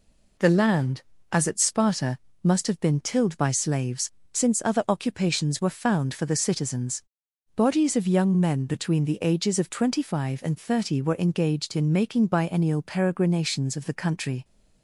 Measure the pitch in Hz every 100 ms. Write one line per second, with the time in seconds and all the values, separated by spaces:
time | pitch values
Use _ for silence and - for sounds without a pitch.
0 | _ _ _ _ 180 175 220 170 131 131
1 | _ - - 170 160 - - - 220 190
2 | 127 131 - _ 175 185 - 185 165 147
3 | - 254 220 160 139 131 - 139 127 123
4 | - - - - 247 220 233 220 - 202
5 | 247 - 185 - 151 143 185 - 240 180
6 | 135 - 147 156 - 180 147 123 123 -
7 | _ _ _ _ _ - 240 302 302 247
8 | 180 185 190 185 175 139 131 151 - 160
9 | 143 151 170 170 208 190 175 - 247 269
10 | - 156 135 135 165 151 - 233 - 139
11 | 143 165 175 170 160 151 - 156 151 175
12 | 226 240 214 170 165 175 165 151 - 190
13 | 185 180 175 175 160 - 135 151 143 -
14 | 170 156 143 127 - _ _ _